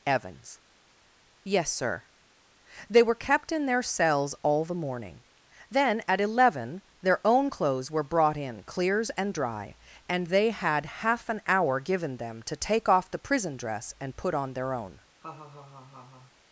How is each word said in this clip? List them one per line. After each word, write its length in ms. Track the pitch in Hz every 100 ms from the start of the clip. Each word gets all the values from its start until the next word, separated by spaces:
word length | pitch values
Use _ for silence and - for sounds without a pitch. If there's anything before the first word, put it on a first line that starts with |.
Evans. 560 | - 131 95 69 - - _ _ _ _ _ _ _ _
"Yes, 280 | 196 196 160
sir! 340 | - 127 85 - _ _ _ _ _ _ - -
They 140 | 226
were 120 | 233
kept 360 | 226 - 294 -
in 140 | 320
their 160 | 277 247
cells 520 | 247 - 165 143 143 -
all 220 | 151 147
the 100 | 160
morning; 480 | 175 147 123 101 120 _ _ _ - -
then 320 | 262 277 214 -
at 140 | 190
eleven 600 | 208 226 254 151 117 180 _ _
their 240 | 185 180
own 260 | 208 247 277
clothes 420 | - 156 131 131
were 120 | 156
brought 340 | 147 165 156 147
in 260 | 139 107
clears 460 | - - 180 208 220
and 220 | - 202
dry, 440 | 170 123 107 101 - - - -
and 200 | 180 170
they 240 | 190 226
had 340 | 202 175 151
half 440 | 139 - 220 233 -
an 120 | 214 -
hour 340 | 190 160 131
given 360 | 135 185 160 123
them 260 | 117 113
to 140 | - 151
take 320 | - 220 -
off 220 | 185 -
the 80 | 180
prison 380 | - 277 185 131
dress 360 | 117 107 - -
and 160 | 135 -
put 180 | 185
on 180 | 156 135
their 200 | 127 131
own. 280 | 127 98 - _ _ 160 147 143 143 139 139 131 131 127 131 127 _ _